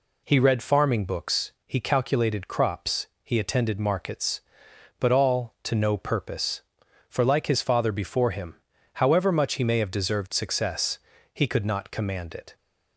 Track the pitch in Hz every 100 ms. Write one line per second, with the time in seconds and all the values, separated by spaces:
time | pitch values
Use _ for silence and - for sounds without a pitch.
0 | _ _ - 143 131 127 - 143 147 117
1 | 95 90 - - - _ _ 131 - 139
2 | - 127 113 101 - - 117 87 - -
3 | - _ _ 117 104 127 113 101 104 95
4 | - 107 - - _ _ - - - _
5 | 123 127 139 127 120 _ - 110 107 104
6 | - 107 - 85 - - _ _ _ _
7 | _ - 123 147 - 135 - 120 113 101
8 | 95 131 123 92 87 - _ _ _ -
9 | 135 170 185 165 139 - 117 117 104 98
10 | 95 104 95 - 104 - 101 82 - -
11 | _ _ _ - 143 120 104 101 - -
12 | 101 95 85 - - - _ _ _